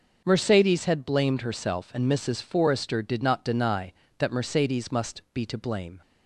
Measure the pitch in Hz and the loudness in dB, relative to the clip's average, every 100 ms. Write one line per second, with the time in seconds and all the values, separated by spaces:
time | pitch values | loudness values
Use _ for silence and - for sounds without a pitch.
0 | _ _ - 185 - 202 196 175 - 160 | _ _ 2 2 6 6 6 2 2 -2
1 | 135 139 139 131 117 113 107 90 - 123 | 0 0 2 0 -4 -4 -4 -4 -6 -2
2 | 123 139 - 117 - 180 160 135 - 117 | 0 0 0 -6 -4 0 2 0 -2 -6
3 | 107 120 135 123 - 117 120 98 92 _ | -2 -2 0 0 -2 0 0 -2 -4 _
4 | _ _ 139 123 120 156 139 127 113 123 | _ _ -4 -2 -2 0 0 -2 -2 -4
5 | 110 - _ - 110 117 123 107 87 92 | -4 -12 _ -8 -6 -6 -6 -6 -8 -16
6 | _ _ | _ _